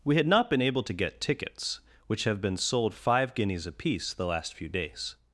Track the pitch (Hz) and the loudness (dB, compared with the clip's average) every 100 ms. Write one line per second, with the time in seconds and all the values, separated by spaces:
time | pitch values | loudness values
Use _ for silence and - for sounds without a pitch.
0 | 143 151 156 208 240 135 131 127 120 90 | 4 4 6 4 4 2 2 2 -2 -2
1 | 92 - - 143 - - - - - - | -2 -2 -2 -2 -4 -8 -8 -8 -12 -20
2 | - 110 113 104 101 92 - 123 110 - | -6 -2 0 0 0 0 0 2 0 0
3 | - 123 131 - 101 90 85 - 170 95 | 2 2 2 0 0 0 -6 -4 -2 -2
4 | - - 90 82 - - 80 90 78 - | -4 -4 -2 -2 -4 -10 -6 -4 -6 -8
5 | - - _ | -12 -12 _